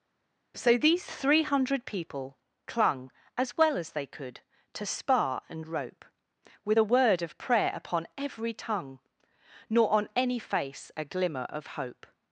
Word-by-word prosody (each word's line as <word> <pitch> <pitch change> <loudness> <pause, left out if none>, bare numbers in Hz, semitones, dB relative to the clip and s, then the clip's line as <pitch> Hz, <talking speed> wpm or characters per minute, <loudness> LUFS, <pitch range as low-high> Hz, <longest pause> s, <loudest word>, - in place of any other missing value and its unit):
"So 240 -1 +5
these 325 +6 +4
three 290 +3 +3
hundred 275 -3 +1
people 140 -8 -7 0.3
clung 130 - +1 0.2
As 255 +3 -2
well 315 -2 +5
as 165 - -4
they 145 -2 -4
could, 130 -3 -11 0.3
to 210 - -6
spar 220 - +1
and 160 0 -9
rope; 160 -1 -6 0.6
With 215 +1 +4
a 220 - +8
word 220 -5 +4
of 170 - -7
prayer 240 -4 +3
upon 170 -1 -3
every 230 -5 -4
tongue, 180 -12 -5 0.7
Nor 225 -1 +4
on 215 0 +3
any 250 0 +2
face 135 -11 -4
a 155 - -4
glimmer 155 -6 -2
of 150 0 -8
hope. 125 -1 -7
210 Hz, 150 wpm, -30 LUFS, 155-250 Hz, 0.7 s, a